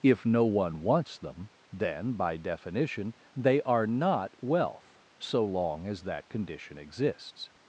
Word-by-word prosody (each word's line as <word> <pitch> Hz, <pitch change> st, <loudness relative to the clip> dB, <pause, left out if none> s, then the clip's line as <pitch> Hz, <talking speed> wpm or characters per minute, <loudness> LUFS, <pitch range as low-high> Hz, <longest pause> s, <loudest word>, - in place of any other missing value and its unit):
If 130 Hz, -2 st, +6 dB
no 115 Hz, 0 st, +6 dB
one 95 Hz, -7 st, +1 dB
wants -, -, +2 dB
them, 90 Hz, +5 st, -12 dB, 0.2 s
then, 125 Hz, +3 st, -2 dB
by 85 Hz, -8 st, -1 dB
definition, 110 Hz, -, -3 dB, 0.2 s
they 130 Hz, +2 st, +5 dB
are 120 Hz, -4 st, +3 dB
not 120 Hz, +4 st, +1 dB
wealth -, -, -1 dB, 0.2 s
so -, -, +1 dB
long 90 Hz, -4 st, -2 dB
as 100 Hz, -3 st, -6 dB
that -, -, -6 dB
condition 70 Hz, -, -8 dB
exists. 75 Hz, +1 st, -4 dB
105 Hz, 140 wpm, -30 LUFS, 85-120 Hz, 0.2 s, If